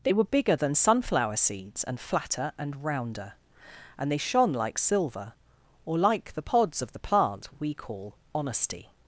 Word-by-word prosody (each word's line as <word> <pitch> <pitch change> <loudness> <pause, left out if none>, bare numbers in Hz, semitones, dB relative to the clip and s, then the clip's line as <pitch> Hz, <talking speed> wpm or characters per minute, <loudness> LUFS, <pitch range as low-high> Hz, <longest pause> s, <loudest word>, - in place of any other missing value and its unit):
They 180 - +4
were 220 +3 +4
bigger 275 -1 +3
than 145 -1 -1
sunflower 215 - +4
seeds 100 -1 +1
and 125 -1 -7
flatter - - -2
and 145 -1 -8
rounder, 120 -9 -5 0.6
and 140 +2 -3
they 145 - +1
shone 250 - +3
like 115 -3 -3
silver, 125 - 0 0.5
or 160 +1 -2
like 205 +4 +2
the 155 - -6
pods 215 - +2
of 125 - -7
the - - -13
plant 105 - +1
we 150 0 -3
call 105 -7 -12 0.2
honesty. 140 -7 -2
145 Hz, 165 wpm, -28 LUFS, 110-185 Hz, 0.6 s, They